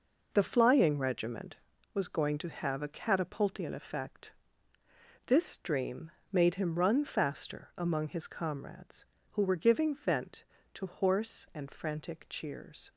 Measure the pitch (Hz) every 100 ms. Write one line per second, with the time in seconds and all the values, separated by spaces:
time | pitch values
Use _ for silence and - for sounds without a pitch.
0 | _ _ _ - 185 247 233 277 165 143
1 | 131 127 117 117 - - _ _ _ 202
2 | 185 - 147 147 170 - 147 135 147 -
3 | - 190 180 - 202 - 156 143 - 147
4 | 135 - - _ _ _ _ _ _ _
5 | - _ - 277 - - - 139 123 127
6 | 160 _ _ 185 175 170 175 165 185 254
7 | 285 - 147 143 - - - - 175 156
8 | 156 170 - - 165 143 - - - -
9 | - _ _ - 190 180 233 226 311 285
10 | - 139 127 - _ _ _ - 185 -
11 | 190 190 220 - - 156 143 - 160 151
12 | - 160 - - 151 131 - - -